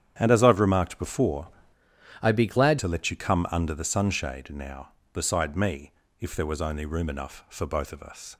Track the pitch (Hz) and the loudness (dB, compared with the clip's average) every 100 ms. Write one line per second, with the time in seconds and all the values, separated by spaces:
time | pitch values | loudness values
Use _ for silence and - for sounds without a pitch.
0 | _ - 113 117 123 98 101 95 87 - | _ -2 4 8 8 6 4 4 0 -6
1 | - - 117 71 76 - _ _ _ _ | -8 0 0 -2 -10 -20 _ _ _ _
2 | - - 110 107 113 123 143 151 87 82 | -20 0 2 2 2 4 4 4 0 -2
3 | - 95 - 92 87 85 80 76 - 101 | -4 -6 0 0 2 0 -2 -4 -2 0
4 | 101 92 71 67 - 73 67 67 - _ | 0 -2 -6 -8 -12 -12 -10 -12 -18 _
5 | _ - - 87 78 73 104 71 71 _ | _ -6 -2 0 0 0 0 -2 -12 _
6 | _ _ 90 - 76 78 78 76 76 82 | _ _ -8 -4 -2 -2 -4 -4 -4 -2
7 | 80 69 67 - _ - 73 76 71 73 | -2 -4 -10 -14 _ -8 -4 -4 -4 -12
8 | 71 - - | -16 -18 -18